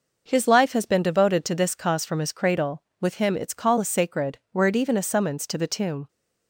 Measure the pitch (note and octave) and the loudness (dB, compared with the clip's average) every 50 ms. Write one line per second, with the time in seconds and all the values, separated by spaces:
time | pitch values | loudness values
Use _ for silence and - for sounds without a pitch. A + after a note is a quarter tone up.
0 | _ _ _ _ _ - - C4 - - A3+ A#3+ C4+ C4 - A#3 G#3 _ G3+ F#3 | _ _ _ _ _ 0 0 2 4 6 4 4 4 4 0 -4 0 _ 0 2
1 | E3+ F3+ E3 G3 G3 G3+ F#3+ E3+ - - F3+ E3+ F3+ F3+ - - - F#3 D#3+ D#3+ | 2 2 2 4 4 4 2 0 0 -2 -2 0 0 -2 -2 -4 -2 -2 -2 -2
2 | - - E3+ D#3 D#3 - - - - F3+ F3+ E3+ D3+ C#3+ C#3+ D3+ _ _ _ _ | -2 -4 -4 -4 -4 -4 -6 -2 0 0 0 0 -2 -2 -4 -10 _ _ _ _
3 | F#3 F3+ - - A3 G3+ F#3 - - - - - - A3+ A#3 A#3 G3+ - - F#3+ | -4 -4 -2 -2 -2 -2 -2 -2 -6 -8 -10 -2 0 2 2 2 0 -2 0 -2
4 | F3 E3+ - E3 C#3+ C#3 - _ _ _ _ F#3+ F#3+ G3 G3 A#3 C4 C4+ A#3+ G3+ | -2 0 -2 -4 -4 -4 -6 _ _ _ _ 2 2 2 2 0 0 0 0 -2
5 | F3+ - - G#3 G3+ D#3+ C#3 D3 - - - D#3+ E3 D#3 - - G#3 F3+ D3+ C#3 | -2 0 -2 0 0 0 -4 -6 -6 -6 -4 -4 -4 -4 -4 -4 -4 -4 -4 -6
6 | C#3+ _ _ _ _ _ _ _ _ | -8 _ _ _ _ _ _ _ _